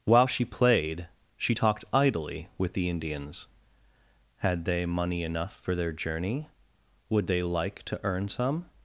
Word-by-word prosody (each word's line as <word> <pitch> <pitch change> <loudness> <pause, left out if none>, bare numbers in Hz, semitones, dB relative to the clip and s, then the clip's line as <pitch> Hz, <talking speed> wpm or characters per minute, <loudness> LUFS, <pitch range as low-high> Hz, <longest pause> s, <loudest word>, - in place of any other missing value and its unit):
While 120 +3 +8
she 125 -1 +1
played 105 -8 +3 0.3
she 120 - +2
talked 110 -1 +2
idly 95 - +2
with 95 -1 -1
the 90 -2 0
Indians. 75 -4 -5 0.9
Had 90 -2 0
they 90 -1 +1
money 85 0 -1
enough 85 +3 -3
for 90 - -3
their 85 -2 -1
journey? 90 - -3 0.6
Would 105 -1 +2
they 90 -1 +2
like 85 -1 -2
to - - -4
earn 100 0 -1
some? 140 - -1
90 Hz, 150 wpm, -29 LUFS, 85-110 Hz, 0.9 s, While